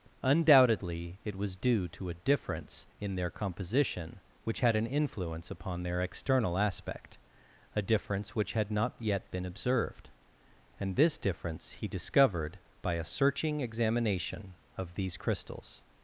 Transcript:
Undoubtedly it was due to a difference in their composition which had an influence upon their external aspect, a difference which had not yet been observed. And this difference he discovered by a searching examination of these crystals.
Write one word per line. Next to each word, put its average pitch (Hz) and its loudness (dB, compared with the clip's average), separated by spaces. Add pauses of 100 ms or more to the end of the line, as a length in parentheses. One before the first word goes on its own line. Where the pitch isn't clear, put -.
(240)
Undoubtedly 117 4
it 101 -4
was 95 -2
due 107 2
to 90 -6
a 85 -4
difference - -2 (120)
in 101 -4
their 90 0
composition 92 -2 (260)
which 113 -2
had 113 4
an 110 2
influence 98 -2
upon 90 -4
their 90 0
external 92 0
aspect, - -4 (580)
a 110 2
difference 101 0
which 107 0
had 107 0
not 107 0
yet 104 0
been 92 -4
observed. 98 -2 (680)
And 95 -2
this 151 4
difference 85 -4
he - -6
discovered 90 2 (220)
by 90 0
a 82 -2
searching 151 0
examination 110 -2 (220)
of 87 -6
these 95 -2
crystals. - -4 (220)